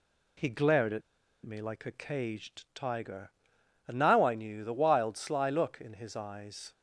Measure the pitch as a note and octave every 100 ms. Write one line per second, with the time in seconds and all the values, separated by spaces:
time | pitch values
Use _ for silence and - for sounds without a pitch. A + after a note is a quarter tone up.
0 | _ _ _ _ D3 A2 D3 D3+ A2+ G#2+
1 | _ _ _ _ - G#2+ A2 G#2+ B2+ -
2 | - C#3+ A#2 G#2+ - - - - C3+ A#2
3 | G#2+ G2 G2 _ _ _ _ _ - B2
4 | D#3 A3+ C#3 A2+ A2 G#2+ G#2+ A#2+ D#3 C#3
5 | A2 G#2+ - D3 C#3 D3 C#3+ - C3 G#2
6 | A2+ A2+ G#2 G2+ G#2 - - _